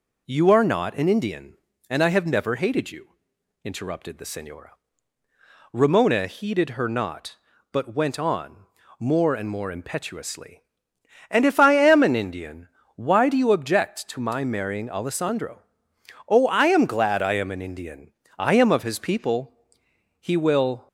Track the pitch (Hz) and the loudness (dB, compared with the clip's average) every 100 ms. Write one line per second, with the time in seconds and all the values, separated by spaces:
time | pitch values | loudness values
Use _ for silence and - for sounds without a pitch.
0 | _ _ - 135 175 214 208 90 90 - | _ _ -6 2 6 6 4 0 -4 -2
1 | 160 220 117 73 69 _ _ _ _ 131 | 0 2 -2 -6 -16 _ _ _ _ -2
2 | 165 190 170 120 110 120 196 180 - 80 | 0 0 0 -2 -2 -2 -2 -2 -6 -16
3 | - _ _ _ _ _ 107 95 92 82 | -20 _ _ _ _ _ -12 -10 -10 -10
4 | - 76 - - 76 73 73 _ _ _ | -12 -14 -12 -12 -14 -18 -20 _ _ _
5 | _ _ _ _ _ _ _ 113 143 185 | _ _ _ _ _ _ _ 0 4 4
6 | 247 110 92 - 208 190 160 117 117 117 | 4 2 -2 -8 -4 -2 -2 -4 -4 -2
7 | 101 76 - - _ _ _ 139 123 113 | -4 -8 -18 -20 _ _ _ -6 -4 -4
8 | 151 131 160 104 73 92 _ _ _ _ | -4 -2 -4 -4 -8 -20 _ _ _ _
9 | 120 160 165 123 104 104 98 90 - - | -2 2 2 -2 -4 -6 -6 -8 -8 -10
10 | - 82 - - 82 - _ _ _ _ | -10 -12 -12 -14 -18 -20 _ _ _ _
11 | _ - - 226 269 269 285 285 294 311 | _ -20 -2 2 2 6 6 6 6 6
12 | 233 120 95 87 78 80 87 _ _ - | 6 2 -2 -8 -12 -16 -20 _ _ -10
13 | 120 196 269 262 247 196 131 190 - - | 0 2 4 2 2 0 2 0 -2 -10
14 | - - 117 123 131 107 98 101 117 95 | -14 -6 -4 -4 -4 -4 -4 -6 -6 -8
15 | 127 - 180 233 - - _ _ _ _ | -6 -6 -4 -4 -8 -14 _ _ _ _
16 | - - - 220 262 190 302 370 233 110 | -20 -20 2 2 4 2 4 4 2 2
17 | 107 101 95 104 95 92 92 92 85 69 | 2 2 0 0 -2 -6 -10 -10 -12 -14
18 | 73 _ _ - 110 214 240 139 117 110 | -20 _ _ -6 2 4 4 2 0 -6
19 | - 208 - 117 135 _ _ _ _ _ | -4 -4 -2 -4 -6 _ _ _ _ _
20 | _ _ - 175 156 143 131 120 _ | _ _ -4 0 2 2 0 -4 _